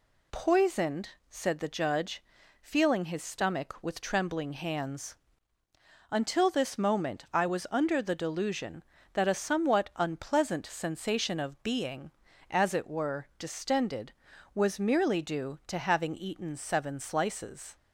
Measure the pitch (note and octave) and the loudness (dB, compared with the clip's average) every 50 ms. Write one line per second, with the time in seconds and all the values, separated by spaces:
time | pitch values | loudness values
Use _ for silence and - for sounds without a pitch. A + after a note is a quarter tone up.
0 | _ _ _ _ _ _ - - - E4 F4 F#4+ G4 F#4 - - F3 D3+ C#3 E3 | _ _ _ _ _ _ -12 -2 2 4 6 6 6 4 2 0 0 0 -2 -4
1 | G3+ - - _ _ _ - - - F#3 D#3+ D#3 D#3+ D3+ - - E3 D3+ D3 D3+ | -8 -10 -16 _ _ _ -14 -4 -2 -2 -2 0 -4 -6 -2 -2 0 2 2 0
2 | E3+ - - - _ _ _ - - - _ _ _ - - D4 D#4+ D4+ B3+ F#3+ | 0 -2 -8 -12 _ _ _ -20 -20 -20 _ _ _ -2 2 4 4 4 4 2
3 | F3+ D#3+ F3 D3+ - - - - G3 F#3+ F#3 C#3 D3 _ - - - E3+ E3 - | 0 -4 -6 -6 -6 -10 -2 0 0 0 2 -2 -4 _ -10 -6 -6 -6 -6 -6
4 | - - - G3 F#3 F3 E3+ D#3+ D3+ C#3+ C3+ C3+ D#3+ E3+ D#3 D3+ C#3 C3+ C#3 C#3 | -6 0 0 0 0 0 -2 -4 -4 -4 -6 -6 -4 -4 -2 -2 -2 -4 -6 -8
5 | - - - _ _ _ _ _ _ _ _ _ _ _ _ _ _ - - - | -10 -12 -14 _ _ _ _ _ _ _ _ _ _ _ _ _ _ -20 -20 -20
6 | - _ - G#3+ A3+ - - E4 F#4 F#4+ - C#4 C4+ - - - G3 G3+ A3 G#3 | -8 _ 0 0 0 2 4 4 4 6 6 4 0 2 0 2 2 2 4 2
7 | E3 C3+ G#2+ - - _ - E3+ F3 F3+ F3+ F3+ - - - B3 D4+ E4 E4+ C#4 | 0 -2 -4 -6 -10 _ 0 2 2 2 0 -2 -2 -2 2 2 2 4 2 0
8 | G#3+ F#3 F3 D#3+ E3+ D#3+ D#3 E3+ G3+ G#3+ F#3 - - G#2 - E3 - _ _ - | 0 0 -2 0 -2 -2 0 0 -2 -2 -2 -4 -6 -8 -10 -12 -16 _ _ -20
9 | - _ _ G3+ F#3+ F#3+ F#3+ - - - D4+ D#4 E4 C#4+ A3+ G3+ G3+ - _ - | -20 _ _ 2 2 2 2 0 0 0 0 2 4 4 4 4 2 0 _ -2
10 | F3 E3+ E3 - - - - D4 D#4 - F3+ D3 - - - - - E3 D#3+ - | -2 -2 -2 -6 -4 2 2 2 2 2 -2 -4 -4 -8 -10 -6 -4 -4 -4 -4
11 | - A3 G#3+ A3+ - - F3+ D#3+ C#3+ C#3 C#3+ _ _ A3 B3 B3+ F3 B2+ C3+ C3+ | -2 -2 0 0 0 -2 -2 -2 -2 -4 -6 _ _ -2 -2 0 -2 -4 -6 -8
12 | C#3 D#3 _ _ _ _ - - - _ - F3+ G3 F#3+ F#3+ E3 - - D3+ D#3+ | -14 -16 _ _ _ _ -20 -20 -14 _ 2 2 2 4 2 -2 -2 -2 -4 -2
13 | D#3 D3 C#3 C#3+ C#3 _ _ _ - D#3 - - - - C4 C4+ B3+ G3+ C#3 A2 | -2 0 -2 -4 -6 _ _ _ -10 -10 -8 -10 -2 2 2 2 2 0 -2 -6
14 | A2 - - _ _ - - - - _ _ G3+ G3+ G3+ G3 - G3+ G#3+ C4 D#4+ | -8 -10 -14 _ _ -20 -20 -20 -20 _ _ 2 2 2 2 0 0 2 4 4
15 | F#4+ D4 G#3 E3+ D3+ - D#3 D3 C3 C3+ D3 - _ - - E3 C#3+ F#3+ F3 D#3+ | 4 4 2 0 0 0 -2 -2 -2 -4 -8 -10 _ -6 -6 -4 2 2 2 2
16 | E3 D#3+ D#3+ - F#3 F#3+ E3+ - F#3 D#3+ D3 C#3 - - F#3 D#3 C#3 C#3+ C#3 C#3 | 2 -2 -4 -6 -6 -8 -6 -6 -6 -6 -6 -8 -4 0 0 0 0 -2 -6 -6
17 | - - - D#3 E3 G#3+ - - - - - C#3+ - - - _ _ _ | -8 -2 0 2 2 2 -2 -6 -10 -12 -12 -14 -16 -18 -18 _ _ _